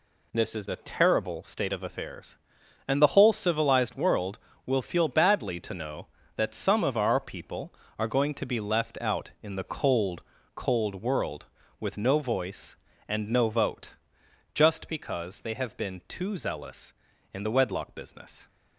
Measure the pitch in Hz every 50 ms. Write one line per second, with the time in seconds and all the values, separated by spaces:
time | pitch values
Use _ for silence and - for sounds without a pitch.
0 | _ _ _ _ _ _ - 113 113 - - 110 98 98 92 - - - - -
1 | 165 185 175 117 90 92 85 80 - - - - 104 98 98 90 92 87 - -
2 | 85 76 67 57 - - - _ _ _ _ _ _ - _ _ _ - 139 143
3 | 147 143 - 196 208 220 208 - - 180 160 151 156 143 131 127 123 - - 120
4 | 156 185 147 101 90 95 101 - _ _ - _ _ - 131 135 - - - 170
5 | 165 147 - 156 165 190 208 175 127 98 87 85 - - 101 85 78 76 76 -
6 | - _ _ _ _ _ _ - 110 107 - - - 190 208 226 190 143 113 117
7 | 104 110 117 - - - - 90 - - 90 92 131 175 - - - - _ -
8 | 110 113 123 135 143 151 143 - 147 120 123 113 104 101 107 113 117 - - -
9 | 120 113 98 82 - - - _ - 104 98 95 92 _ - - - 139 131 117
10 | 104 95 87 85 - _ _ _ _ _ _ - - - 123 117 110 104 98 95
11 | 104 123 135 123 95 76 73 73 - _ _ _ _ _ _ _ 110 101 - 104
12 | 104 123 143 156 139 123 113 95 87 92 101 - - - - _ _ _ _ _
13 | _ - 107 107 107 104 117 123 120 110 107 117 107 87 - - - - - _
14 | _ _ _ _ _ _ _ _ _ _ _ - 151 160 160 - - - 160 151
15 | - - 98 87 85 90 95 - _ 113 110 123 131 113 - - 107 98 92 87
16 | _ _ - - 175 202 214 156 - 101 82 76 73 67 - - - - - _
17 | _ _ _ _ _ _ - 98 101 107 113 131 131 98 98 80 76 - - -
18 | 67 - - - - - - - - _ _ _ _ _ _